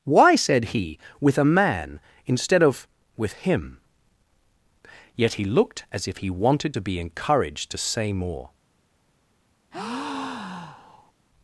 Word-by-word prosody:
Why 350 -1 +8
said 130 - +3
he 85 -10 -5 0.2
with 140 -1 +3
a 145 - +4
man, 140 - +2 0.3
instead 165 +8 +3
of 140 - +3 0.3
with - - -4
him? 65 -1 -3 1.4
Yet 115 -2 +1
he 105 - -4
looked 95 - 0
as - - -5
if - - -7
he 95 - -6
wanted 135 - +1
to - - -4
be 95 -4 -5
encouraged 85 -1 -2
to - - -8
say 110 -3 -2
more. 90 -3 -7
115 Hz, 120 wpm, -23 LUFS, 90-145 Hz, 1.4 s, Why